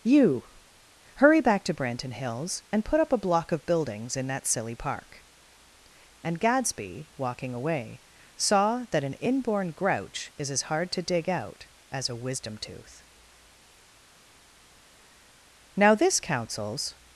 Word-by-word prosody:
You! 270 +5 +6 0.7
Hurry 310 +3 +9
back 210 -8 +3
to 180 - -1
Branton 125 -2 -5
Hills 130 +7 -5
and 215 +1 +1
put 310 - +2
up 315 -3 +2
a 260 - +4
block 170 -4 0
of 170 -5 -3
buildings 125 -8 -1
in 130 - -3
that 135 +1 -4
silly 115 +1 +1
park!" - - -8 1.0
and 165 +1 -4
Gadsby, 225 - 0
walking 125 -1 -5
away, 125 -2 -4 0.3
saw 215 +4 +3
that 155 -3 0
an 135 -1 -5
inborn 225 - -1
grouch 185 +3 -2
is 145 -1 -4
as 135 -3 +1
hard 165 +4 -3
to 185 - -1
dig 170 0 -1
out 175 -3 -5 0.2
as 135 -2 -2
a 120 - -7
wisdom 120 -2 -7
tooth. - - -13 2.7
Now 205 +2 +8
this 355 +11 +5
Council's 110 -3 -4
165 Hz, 135 wpm, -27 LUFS, 130-205 Hz, 2.7 s, Hurry